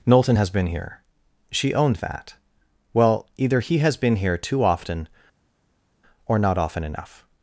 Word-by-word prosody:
Knowlton 125 -1 +6
has 105 -3 +2
been 95 -1 -1
here 85 0 -8 0.5
she 135 -1 0
owned 145 -5 +3
that; - - -10 0.6
well, 115 -1 +4
either 130 -1 +2
he 165 +9 0
has 150 -4 +2
been 120 -3 +2
here 95 -3 -1
too 125 +10 -2
often, 85 -1 -1 1.2
or 110 -1 +2
not 95 -3 +1
often 80 0 -3
enough. 75 0 -12
110 Hz, 155 wpm, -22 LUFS, 90-125 Hz, 1.2 s, Knowlton